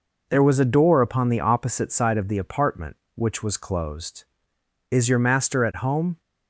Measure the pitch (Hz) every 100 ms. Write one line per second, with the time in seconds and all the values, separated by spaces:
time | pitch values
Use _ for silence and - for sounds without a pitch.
0 | _ _ _ 139 139 135 131 139 165 156
1 | 120 127 123 117 80 120 127 - 104 -
2 | 117 110 98 104 92 - 143 - 78 -
3 | _ - 113 - 107 - - 90 80 76
4 | - - _ _ _ _ _ _ _ 127
5 | 120 123 123 131 - 131 113 92 127 147
6 | 175 165 _ _